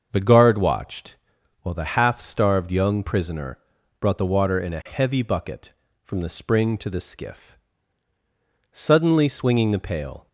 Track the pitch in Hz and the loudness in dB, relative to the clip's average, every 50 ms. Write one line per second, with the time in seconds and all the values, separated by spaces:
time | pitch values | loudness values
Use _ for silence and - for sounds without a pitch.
0 | _ _ - 98 95 117 120 117 120 120 107 104 95 82 64 52 - - - - | _ _ -4 -2 4 6 8 8 8 6 4 4 0 0 0 -2 -6 -12 -16 -18
1 | _ - - _ _ _ _ _ _ _ _ _ _ 92 85 80 78 - - 123 | _ -20 -20 _ _ _ _ _ _ _ _ _ _ -8 -6 -6 -6 -4 0 2
2 | 120 120 120 - - - - - 107 101 98 95 90 87 90 92 95 101 104 104 | 2 2 0 -4 -12 -10 -2 0 2 2 2 2 0 0 -2 0 0 0 0 -2
3 | 101 - - 101 85 82 82 78 71 65 62 _ _ _ _ _ _ _ _ _ | -4 -2 -2 -2 -2 -2 -6 -8 -8 -10 -12 _ _ _ _ _ _ _ _ _
4 | - 104 92 - 98 92 95 98 98 95 92 92 92 87 82 80 - - - - | -2 -2 0 0 -2 0 2 2 2 2 0 -2 -2 -4 -8 -8 -10 -10 -4 -4
5 | 131 127 135 131 117 - 95 85 - - 65 - - - _ _ _ _ _ _ | -2 -2 0 -4 -2 -2 -4 -4 -4 -8 -14 -14 -16 -20 _ _ _ _ _ _
6 | _ _ 101 95 85 82 - - - - 113 110 110 113 113 104 - 107 90 90 | _ _ -6 -6 -4 -6 -8 -12 -2 0 0 0 2 0 -4 -4 -6 -6 -6 -6
7 | - - - - - - - - - _ _ _ _ _ _ _ _ _ _ _ | -8 -10 -14 -14 -14 -14 -14 -18 -20 _ _ _ _ _ _ _ _ _ _ _
8 | _ _ _ _ _ _ _ _ _ _ _ _ _ _ _ - - - 151 160 | _ _ _ _ _ _ _ _ _ _ _ _ _ _ _ -8 2 4 4 4
9 | 160 165 160 156 147 143 - - - 127 120 117 113 107 104 90 - - 90 78 | 6 4 4 4 2 0 -2 -2 0 2 2 4 2 2 0 -2 -2 -4 -6 -6
10 | 71 67 - - _ _ | -6 -8 -12 -16 _ _